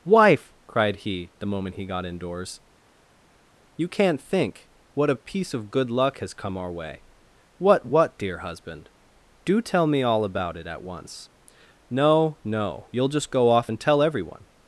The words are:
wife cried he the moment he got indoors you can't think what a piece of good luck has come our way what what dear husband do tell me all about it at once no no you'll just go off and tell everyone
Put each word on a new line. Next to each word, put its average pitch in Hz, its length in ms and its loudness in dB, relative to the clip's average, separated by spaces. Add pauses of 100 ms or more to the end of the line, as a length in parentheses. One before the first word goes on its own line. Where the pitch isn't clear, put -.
wife 202 480 6 (160)
cried 104 300 0
he 90 420 -8
the 104 60 -10
moment 98 300 -4
he 98 100 -10
got 92 200 -6
indoors 87 540 -10 (1160)
you 170 120 -4
can't 175 320 0
think - 480 -4 (260)
what 147 160 2
a 127 60 2
piece - 360 -6
of 107 180 -8
good 131 200 0
luck 127 280 0
has - 140 -8
come 95 240 -8
our 90 140 -8
way 80 320 -12 (560)
what 185 260 4
what 147 340 2
dear 92 200 -6
husband 82 520 -14 (540)
do 202 160 2
tell 175 260 0
me 143 160 2
all 113 220 2
about 92 320 -4
it 82 100 -14
at 82 160 -12
once - 460 -14 (600)
no 151 560 2
no 107 460 -4
you'll 127 180 -2
just 147 220 -4
go 123 180 4
off 117 220 4
and 113 120 -6
tell 147 220 4
everyone 117 440 -2 (220)